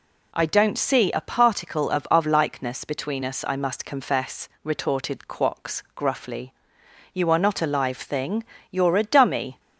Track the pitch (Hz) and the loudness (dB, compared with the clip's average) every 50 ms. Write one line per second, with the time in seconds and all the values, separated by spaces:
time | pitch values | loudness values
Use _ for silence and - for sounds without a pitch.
0 | _ _ _ _ _ _ _ - 165 160 - 202 214 214 214 - - - 277 247 | _ _ _ _ _ _ _ -2 -2 4 4 4 4 4 0 -2 -2 2 4 4
1 | 208 175 - - - - - - 240 240 202 - - - - 156 147 120 - 147 | 4 4 0 -2 -4 -4 2 4 4 4 4 0 -10 -6 -4 -2 0 0 -2 -2
2 | - - - 165 156 151 151 151 156 - - - - 123 123 - - - 151 - | 2 4 2 4 4 4 2 2 2 0 -4 -6 -6 -6 -6 -6 -8 -8 -8 -6
3 | - 151 139 135 123 131 135 - - - 139 139 139 131 - - - - 143 139 | -6 -6 -4 -4 -4 -6 -6 -6 -4 -4 -4 -2 -4 -4 -6 -8 -10 -8 -8 -8
4 | - - 139 131 131 - - - - - _ _ _ 151 151 - - 147 139 135 | -2 -2 -2 -2 -2 -4 -12 -14 -16 -18 _ _ _ -6 -4 -2 0 -2 -2 -2
5 | - - 135 - - - - - 143 127 - _ _ - - - - _ _ - | -2 -6 -8 -8 -8 -16 -4 0 0 0 0 _ _ -10 -10 -10 -12 _ _ -2
6 | 143 139 131 - - 127 120 120 127 131 _ _ _ _ _ _ _ _ - - | -2 -2 -2 -2 -10 -10 -8 -8 -10 -12 _ _ _ _ _ _ _ _ -20 -20
7 | - _ _ 185 180 165 165 165 185 208 196 - 170 147 143 139 135 127 127 - | -20 _ _ -2 2 2 4 4 2 0 0 0 -2 0 0 0 0 -2 -2 -6
8 | - - 156 135 131 151 202 226 220 _ - - - _ - 185 180 175 170 202 | -8 -6 -4 -4 -2 -2 -4 -4 -6 _ -20 -20 -20 _ -2 2 2 4 4 2
9 | 220 - - 285 220 165 143 117 107 123 131 _ _ _ _ | 0 4 6 6 6 6 2 -2 -6 -8 -12 _ _ _ _